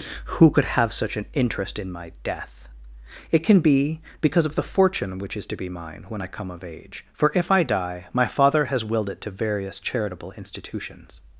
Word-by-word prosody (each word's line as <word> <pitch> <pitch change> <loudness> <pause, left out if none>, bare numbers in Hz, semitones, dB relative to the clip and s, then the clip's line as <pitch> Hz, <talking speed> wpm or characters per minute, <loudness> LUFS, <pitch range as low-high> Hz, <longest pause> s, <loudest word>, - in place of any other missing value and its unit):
"Who 160 -2 +7
could 145 - +3
have 115 -4 +2
such - - 0
an 105 - -4
interest 115 -8 -1
in 95 -3 -6
my 85 -1 -11
death? - - -7 0.6
It 160 -1 +4
can 200 -1 +7
be 155 +1 +3 0.2
because 155 +1 +3
of 155 - -4
the - - 0
fortune 190 - +1
which 100 +2 -7
is 105 - -4
to - - -5
be 95 - -6
mine 85 -3 -11
when 110 -3 -6
I 95 - -5
come 95 0 -9
of 90 +1 -12
age; 85 -3 -12
for 150 - +2
if 180 -1 +1
I 190 -2 +6
die, 90 - -3
my 125 0 +3
father 140 +5 +4
has 130 -4 -1
willed 110 -2 -1
it - - -10
to 105 - -5
various 100 -1 -3
charitable 95 -1 -4
institutions. - - -10
110 Hz, 205 wpm, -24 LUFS, 95-150 Hz, 0.6 s, Who